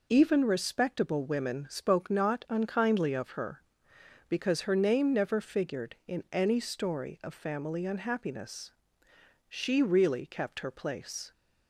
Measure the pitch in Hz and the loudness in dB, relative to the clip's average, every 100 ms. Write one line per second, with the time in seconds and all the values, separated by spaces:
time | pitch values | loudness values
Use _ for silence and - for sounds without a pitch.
0 | _ 247 311 294 254 185 - - 254 - | _ 6 6 6 4 0 -2 0 0 0
1 | 175 151 135 143 131 127 143 - - 180 | 0 0 0 -2 -2 -4 -8 -6 2 2
2 | 185 196 202 240 - 226 220 240 226 214 | 2 0 0 -2 -4 -2 0 2 2 2
3 | 156 131 123 - 110 - _ _ _ - | 2 -2 -4 -8 -8 -10 _ _ _ -20
4 | - - _ 175 196 165 - 190 202 247 | -20 -20 _ -2 0 -2 0 2 4 4
5 | 277 247 202 220 - 208 175 135 117 - | 4 2 2 -2 -2 -4 -2 -4 -8 -12
6 | - 180 - 180 190 240 - - 196 151 | -8 -8 -4 0 2 0 -2 -4 -4 -4
7 | 131 160 - - 160 147 151 170 180 196 | -6 -10 -14 -8 -6 -6 -4 -4 -4 -4
8 | 208 240 - 127 98 - - _ _ _ | -4 -4 -6 -8 -12 -12 -16 _ _ _
9 | _ - - _ _ - - 269 240 185 | _ -20 -20 _ _ -6 0 2 4 6
10 | 180 123 - - 131 - 135 - 156 117 | 4 2 -6 -6 -6 -6 -8 -6 -6 -6
11 | - - - _ _ _ | -10 -12 -14 _ _ _